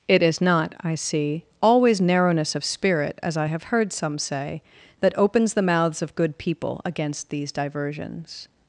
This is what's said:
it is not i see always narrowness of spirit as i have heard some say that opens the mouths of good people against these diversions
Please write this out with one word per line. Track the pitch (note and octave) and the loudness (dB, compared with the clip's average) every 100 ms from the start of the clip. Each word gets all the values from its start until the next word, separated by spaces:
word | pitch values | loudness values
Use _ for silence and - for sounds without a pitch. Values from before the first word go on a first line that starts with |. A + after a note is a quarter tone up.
| - | 4
it | F#3 | 4
is | E3 D#3 | 4 4
not | F3+ E3+ D#3+ - | 2 2 0 -4
i | E3 | -6
see | D#3 - D#3 D3 D#3 _ _ | -4 -2 -2 -2 -4 _ _
always | G#3+ B3 B3 G3+ | 4 6 4 4
narrowness | F3+ F3+ F3+ E3 D3+ | 4 4 4 2 0
of | D3+ | -4
spirit | - - G3 E3 C#3+ - | -6 -2 0 0 -2 -4
as | F3 D#3 | -6 -2
i | D#3 | -2
have | D#3+ | -4
heard | - A#3 G#3 | -2 -2 -2
some | - D#3 D3 | -2 -6 -4
say | - C#3 D3 D#3+ _ - - _ | -6 -6 -6 -10 _ -20 -20 _
that | - - | 0 4
opens | G3+ A#3 A3 | 2 2 2
the | - | 0
mouths | F#3 E3+ E3 D#3 | 2 2 2 -2
of | D#3 - | -6 -2
good | D#3+ - | -2 -2
people | - D#3+ B2 - | -6 -4 -6 -6
against | F#3 E3 D3+ D3 - | -8 -4 -4 -6 -8
these | D3 C#3+ | -6 -6
diversions | - C#3+ D3 C#3+ D3 G#2+ E3+ D#3+ - - _ | -4 -4 -4 -6 -6 -10 -12 -14 -18 -20 _